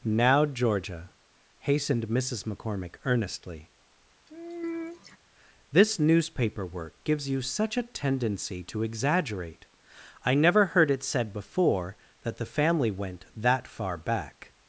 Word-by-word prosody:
"Now 125 +7 +5
Georgia," 100 - -2 0.5
hastened 140 -6 0
Missus 125 -2 -1
McCormick 100 -4 -6
earnestly, 95 - -2 2.0
"this 215 +2 +6
newspaper 155 - +2
work 85 -2 -11
gives 150 -2 0
you 135 0 -1
such 210 - -1
a 245 -1 -1
tendency 115 - -3
to 110 +4 -4
exaggerate. 110 - -2 0.6
I 125 - +4
never 175 +9 +7
heard 165 -5 +5
it 135 -1 -1
said 125 -6 -1
before 100 - 0 0.3
that 115 - -4
the 115 - -5
family 150 -3 +2
went 95 -2 -8
that 125 +3 +2
far 95 -7 -5
back." 80 - -5
120 Hz, 120 wpm, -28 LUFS, 100-145 Hz, 2.0 s, never